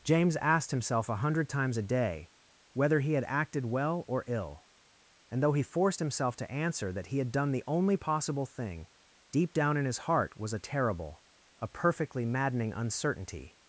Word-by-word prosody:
James 165 +2 +5
asked 155 -1 +3
himself 115 -4 0
a 115 - -1
hundred 150 +6 +1
times 135 -3 0
a 110 - 0
day 100 -8 -1 0.4
whether 145 +4 +4
he 150 +3 +1
had 135 -4 +2
acted 145 -1 -1
well 145 +8 0
or 130 +1 -1
ill; 95 -11 -5 0.6
and 125 +5 -1
though 150 - +6
he 145 -1 +3
forced 175 +7 +1
himself 130 -6 -1
to - - -7
answer 140 - -2
that 95 -1 -7
he 135 - -2
had 125 -3 -1
done 140 0 +2
the 125 -2 -2
only 185 +6 +3
possible 155 -5 -1
thing, 100 -11 -9 0.4
deep 160 +4 +1
down 150 -2 +3
in 145 -2 +1
his 125 - -3
heart 165 0 +2
was 110 +1 -5
a 110 - -3
terrible, 100 - -3 0.4
a - - -5
perfectly 160 -8 0
maddening 125 -2 0
uncertainty. 115 -1 -4
135 Hz, 185 wpm, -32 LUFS, 115-155 Hz, 0.6 s, though